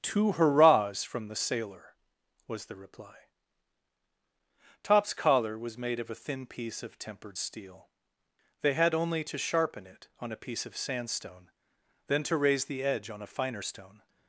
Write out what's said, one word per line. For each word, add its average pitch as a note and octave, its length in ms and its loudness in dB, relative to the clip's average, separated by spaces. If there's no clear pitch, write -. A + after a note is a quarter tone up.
Two G#3 320 2
hurrahs C#3+ 680 6
from A2 240 -6
the G#2+ 80 -10
sailor G#2+ 600 -4
was A2 180 -8
the G#2 100 -12
reply. G2 400 -18
Top's G#3 300 4
collar A2+ 460 2
was A#2 180 -6
made A#2+ 220 -4
of A2+ 100 -6
a A2+ 60 -6
thin C3 300 -8
piece A2+ 360 -8
of - 160 -12
tempered G2+ 400 -12
steel. F#2+ 540 -12
They C#3+ 120 2
had D#3+ 220 2
only E3 300 0
to - 120 -8
sharpen D#3 500 -2
it - 220 -20
on A#2+ 100 -6
a A2 60 -6
piece - 280 -8
of G#2+ 120 -12
sandstone, G2+ 760 -8
then D3 160 2
to E3 120 2
raise C#3+ 300 4
the C3 160 -6
edge B2+ 280 -2
on G#2 120 -10
a G2+ 40 -8
finer B2 360 -4
stone. F#2+ 420 -14